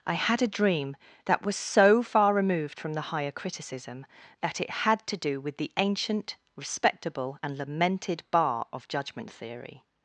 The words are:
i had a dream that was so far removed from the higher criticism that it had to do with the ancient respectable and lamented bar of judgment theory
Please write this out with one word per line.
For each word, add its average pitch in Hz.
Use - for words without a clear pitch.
i 170
had 226
a 247
dream 170
that -
was 202
so 214
far 208
removed 190
from 156
the 156
higher 143
criticism 135
that 165
it -
had -
to 202
do 139
with 143
the -
ancient 202
respectable 143
and 143
lamented 160
bar 131
of 131
judgment 123
theory 120